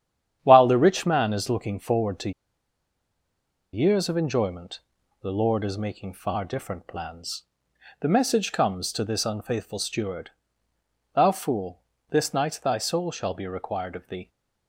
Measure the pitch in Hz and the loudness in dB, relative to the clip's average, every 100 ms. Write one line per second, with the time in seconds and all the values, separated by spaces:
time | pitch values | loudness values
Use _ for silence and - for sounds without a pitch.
0 | _ _ _ _ 135 131 123 123 170 185 | _ _ _ _ 10 10 10 6 4 4
1 | 175 156 110 104 - 113 107 101 - 117 | 0 0 0 -2 -2 -4 -4 -8 -2 0
2 | 107 95 104 - _ _ _ _ _ _ | 0 -4 -8 -8 _ _ _ _ _ _
3 | _ _ _ _ _ _ _ 98 170 208 | _ _ _ _ _ _ _ 0 2 2
4 | 185 170 156 127 98 87 87 - _ _ | 0 -2 0 0 0 -4 -14 -20 _ _
5 | _ _ 98 98 113 110 104 98 107 - | _ _ -4 0 2 2 -2 -4 -6 -6
6 | 98 - - 101 95 127 - 90 - 87 | -12 -8 -4 -4 -4 -8 -8 -12 -10 -12
7 | 80 82 82 - _ _ _ _ - _ | -12 -12 -12 -12 _ _ _ _ -20 _
8 | - 220 254 226 190 - 117 92 90 - | 0 2 2 0 -2 0 -2 -2 -6 -6
9 | 107 110 113 107 - 117 - 104 - - | -4 -2 -2 -6 -4 -6 -6 -8 -4 -4
10 | 101 87 78 _ _ _ _ _ _ _ | -4 -6 -12 _ _ _ _ _ _ _
11 | _ - 175 190 - 113 92 90 _ _ | _ 2 2 2 -2 -2 -4 -12 _ _
12 | _ 151 147 139 151 - 135 117 - 170 | _ 0 0 -2 -2 -2 -2 -2 -2 -2
13 | 175 - 101 92 95 92 - 98 92 90 | -4 -6 -6 -6 -8 -8 -6 -6 -6 -10
14 | _ 92 - _ _ _ | _ -12 -12 _ _ _